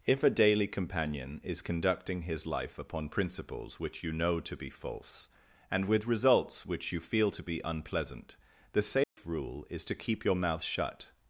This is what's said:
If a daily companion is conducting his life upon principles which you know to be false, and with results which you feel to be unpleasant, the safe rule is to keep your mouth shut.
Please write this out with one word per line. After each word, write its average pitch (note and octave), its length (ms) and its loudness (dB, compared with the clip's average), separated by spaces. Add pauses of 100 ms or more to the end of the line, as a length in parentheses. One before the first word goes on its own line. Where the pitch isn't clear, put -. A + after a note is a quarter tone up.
If C#3 160 4
a C#3+ 80 6
daily G#2+ 340 6
companion D2+ 760 -2
is - 180 -4
conducting F2+ 600 0
his E2 240 -4
life C2+ 320 -4
upon D2+ 300 -4
principles C#2+ 720 -4
which - 240 -4
you E2 80 -2
know E2+ 280 2
to - 160 -6
be C#2 160 -8
false, - 560 -8 (420)
and F#2+ 180 0
with G#2+ 200 2
results A#2 580 4
which - 280 -4
you E2 80 -2
feel G#2+ 300 2
to - 120 -10
be E2 220 -4
unpleasant, D2+ 720 -4 (340)
the G#2 120 2
safe - 440 0
rule C#2+ 420 -6
is E2+ 160 -6
to - 100 -2
keep - 280 -2
your F#2+ 140 4
mouth E2+ 260 0
shut. - 520 -4 (180)